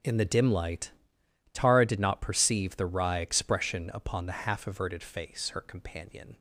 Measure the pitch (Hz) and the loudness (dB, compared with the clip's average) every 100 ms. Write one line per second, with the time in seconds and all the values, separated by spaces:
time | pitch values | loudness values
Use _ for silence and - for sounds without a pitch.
0 | - 113 101 117 131 95 85 85 - - | 0 0 4 4 4 2 0 -6 -10 -16
1 | _ _ _ _ _ - 127 127 117 104 | _ _ _ _ _ 2 6 8 6 4
2 | 98 - - 95 - 110 95 - 92 92 | 0 0 -4 0 2 2 -2 -2 -2 0
3 | 90 87 85 - - 98 - 92 85 104 | 0 0 0 -2 0 -2 0 -6 -6 -8
4 | - 87 87 90 - 104 - 92 92 87 | -6 -4 -4 -4 -2 -2 -6 -4 -6 -6
5 | - - 80 - - - - 92 - - | -10 -10 -10 -8 -8 -8 -12 -14 -12 -12
6 | 82 - - 117 | -14 -16 -18 -18